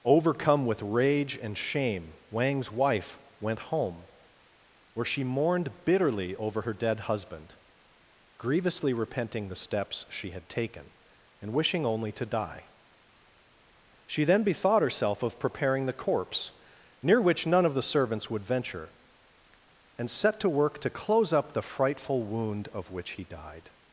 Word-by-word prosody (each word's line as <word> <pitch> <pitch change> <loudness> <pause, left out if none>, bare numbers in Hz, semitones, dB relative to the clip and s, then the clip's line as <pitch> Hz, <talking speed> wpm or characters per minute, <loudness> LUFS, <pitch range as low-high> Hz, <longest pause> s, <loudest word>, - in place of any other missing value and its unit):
Overcome 145 0 +5
with 110 -2 -1
rage 135 +6 +2
and 110 -3 -7
shame, 100 - -2 0.2
Wang's 125 +1 0
wife 115 -4 +1 0.2
went 110 +1 -3
home, 90 - -3 0.9
where 115 +1 -2
she 140 - 0
mourned 155 +8 +1
bitterly 125 - +2
over 110 0 -3
her 115 0 -4
dead 110 0 -1
husband, 105 -2 -6 0.8
grievously 165 +1 0
repenting 115 -2 -4
the 90 - -9
steps - - -3
she - - -7
had - - -13
taken, 115 -3 -6 0.5
and 105 +2 -8
wishing 160 +3 +2
only 110 -2 -1
to - - -5
die. - - -5 1.4
She 150 - 0
then 185 +8 +6
bethought 200 +2 +4
herself 105 -1 +1
of 120 -2 -3
preparing 135 -1 0
the 130 - -1
corpse, - - -1 0.5
near 240 - +7
which 170 -3 +3
none 180 +2 +6
of 160 -4 +2
the 130 - +1
servants 120 -7 +1
would 105 -3 -4
venture; 125 0 -3 1.1
and 120 0 -4
set 215 - +3
to 205 -3 +3
work 145 -1 +2
to - - -1
close 215 -4 +2
up 145 -1 +2
the - - +1
frightful 135 -2 -1
wound 105 -1 -4
of - - -9
which 90 -1 -8
he - - -10
died. - - -16
130 Hz, 150 wpm, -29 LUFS, 110-150 Hz, 1.4 s, near